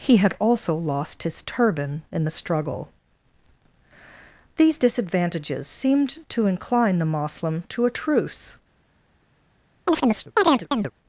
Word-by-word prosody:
He 255 -4 +6
had 200 -1 +4
also 220 -5 +2
lost 155 -2 -4
his 165 - -4
turban 155 - -1
in - - -2
the 155 - -1
struggle. 155 -1 -3 1.7
These 320 -1 +5
disadvantages 175 - -1
seemed 275 - 0
to 230 -2 0
incline 200 +1 +2
the 160 - 0
Moslem 155 +2 -3
to 240 0 +1
a - - 0
truce. 305 +4 -2
180 Hz, 105 wpm, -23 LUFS, 155-240 Hz, 1.7 s, He